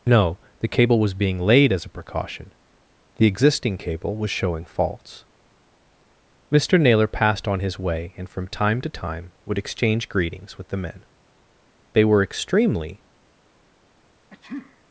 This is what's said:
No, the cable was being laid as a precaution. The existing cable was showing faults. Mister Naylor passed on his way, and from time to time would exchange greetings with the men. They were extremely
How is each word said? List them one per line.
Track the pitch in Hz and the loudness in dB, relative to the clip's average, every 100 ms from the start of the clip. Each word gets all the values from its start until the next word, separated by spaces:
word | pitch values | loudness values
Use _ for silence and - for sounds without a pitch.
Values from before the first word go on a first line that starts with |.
No, | - 117 90 87 _ _ | 4 4 4 -2 _ _
the | 113 | -2
cable | - 120 117 | 2 4 4
was | 107 | 2
being | 95 98 92 | 0 -2 0
laid | 92 127 139 | 4 6 6
as | 92 | 2
a | - | -4
precaution. | - - - 87 - - _ _ _ _ _ _ - | -16 -8 -6 -6 -12 -18 _ _ _ _ _ _ 2
The | 110 | 2
existing | 98 139 - 117 92 | 4 2 2 -4 -4
cable | - 82 85 | -6 -4 -4
was | 107 107 | -4 -4
showing | - 92 82 | -2 -2 -4
faults. | 82 - 87 - - - _ _ _ _ _ _ _ _ _ _ _ _ _ | -6 -2 -2 -4 -16 -20 _ _ _ _ _ _ _ _ _ _ _ _ _
Mister | 147 - 180 | 0 2 4
Naylor | 139 110 107 | 6 4 2
passed | - 110 104 - | 2 0 0 -4
on | 95 | -2
his | 95 - | -4 -4
way, | 92 82 87 - | -4 -4 -6 -12
and | 90 | -10
from | - 90 | -8 -10
time | - 104 117 | -2 -2 0
to | 160 | -4
time | - 82 80 90 _ | -8 -8 -8 -12 _
would | - 101 | -6 -6
exchange | - - 113 110 - | -6 -2 0 0 -2
greetings | 98 85 90 95 - | -2 -2 -6 -18 -18
with | - | -8
the | 98 | -6
men. | 87 - _ _ _ _ _ _ _ _ _ | -6 -10 _ _ _ _ _ _ _ _ _
They | 110 | 2
were | 110 104 | 4 4
extremely | 95 - - 196 233 95 78 90 _ _ _ _ _ _ _ _ _ _ _ _ _ - - 262 - _ _ | 2 -4 -2 2 2 0 -6 -14 _ _ _ _ _ _ _ _ _ _ _ _ _ -20 -14 -14 -14 _ _